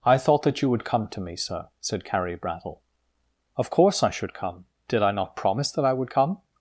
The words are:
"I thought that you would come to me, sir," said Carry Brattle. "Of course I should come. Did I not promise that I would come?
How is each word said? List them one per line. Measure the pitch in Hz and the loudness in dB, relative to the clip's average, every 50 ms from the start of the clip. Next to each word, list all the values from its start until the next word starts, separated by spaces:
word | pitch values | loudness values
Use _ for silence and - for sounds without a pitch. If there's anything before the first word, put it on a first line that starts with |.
| - | 6
"I | 127 127 | 4 4
thought | 135 - - 147 143 - | 4 6 4 4 4 4
that | 143 139 - | 0 0 2
you | - 131 | 2 2
would | 123 110 - | 2 0 0
come | - - 117 107 - | -2 -2 -2 -2 -4
to | - - | -8 -10
me, | 92 87 82 | -10 -10 -8
sir," | - - - 95 85 - _ _ _ | -8 -8 -6 -6 -8 -8 _ _ _
said | - - 110 95 - | -8 -6 -6 -6 -4
Carry | - - 95 90 87 87 | -2 -2 -2 -2 -2 -6
Brattle. | 85 - 87 82 85 - 82 78 _ _ _ _ _ _ _ _ _ _ _ _ _ _ _ _ | -6 -6 -8 -8 -8 -10 -12 -14 _ _ _ _ _ _ _ _ _ _ _ _ _ _ _ _
"Of | - 107 - | -6 -6 0
course | - - 175 202 190 - | 4 4 4 4 4 2
I | 131 101 | 0 0
should | - - 110 92 | 0 -4 -8 -8
come. | _ - 101 92 87 92 - _ _ _ _ | _ -8 -8 -8 -8 -10 -20 _ _ _ _
Did | - 127 110 | -2 0 2
I | 104 101 | 2 2
not | 101 101 95 - _ | 2 0 -4 -6 _
promise | - - 98 98 131 143 - | -2 0 0 0 0 -4 -2
that | - 160 139 | -2 0 0
I | 131 | 2
would | 131 127 131 120 | 2 0 -4 0
come? | - 139 135 156 196 - _ _ _ _ | 2 2 2 2 0 -8 _ _ _ _